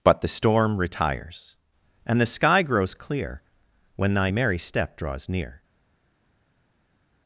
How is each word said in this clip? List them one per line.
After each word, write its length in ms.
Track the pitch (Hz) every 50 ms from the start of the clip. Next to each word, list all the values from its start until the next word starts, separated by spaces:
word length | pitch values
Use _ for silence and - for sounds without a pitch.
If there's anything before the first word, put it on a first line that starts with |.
| _
But 180 | 90 82 -
the 60 | -
storm 500 | - - - - 113 110 113 110 110 107
retires, 800 | 98 90 85 - - 82 76 67 60 55 80 85 - - - - _ _ _ _ _ _ _ _ _ _
and 120 | - 110 120
the 60 | 120
sky 380 | - - - - 151 175 196 180
grows 320 | 143 127 104 95 90 -
clear, 480 | _ - - 147 139 80 65 64 - _ _ _ _ _ _ _ _ _ _ _
When 180 | - 98 101 101
thy 160 | 98 95 95
merry 300 | 95 113 135 113 90 85
step 360 | - - - 120 87 - _
draws 320 | - 85 73 67 65 -
near. 300 | - 92 92 73 60 71 - _ _ _ _ _ _ _ _ _ _ _ _ _ _ _ _ _ _ _ _ _ _ _ _ _ _ _ _ _ _ _ _ _